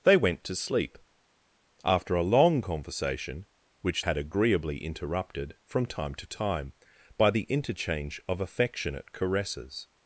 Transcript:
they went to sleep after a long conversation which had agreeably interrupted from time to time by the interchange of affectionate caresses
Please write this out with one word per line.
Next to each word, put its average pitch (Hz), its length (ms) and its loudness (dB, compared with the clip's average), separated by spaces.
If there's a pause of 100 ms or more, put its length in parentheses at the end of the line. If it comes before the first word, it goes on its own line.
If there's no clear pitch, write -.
they 196 140 8
went 95 280 2
to 92 100 -6
sleep 110 420 -2 (840)
after 92 320 2
a 87 80 4
long 135 380 6
conversation 73 840 -6 (360)
which - 220 -2
had 80 180 0
agreeably 80 680 0
interrupted 78 800 -6
from 127 220 -2
time 73 300 -6
to - 100 -14
time 85 480 -4 (440)
by 107 120 6
the 104 140 0
interchange 85 840 -4
of 92 120 -2
affectionate - 720 -4
caresses 95 760 -4 (180)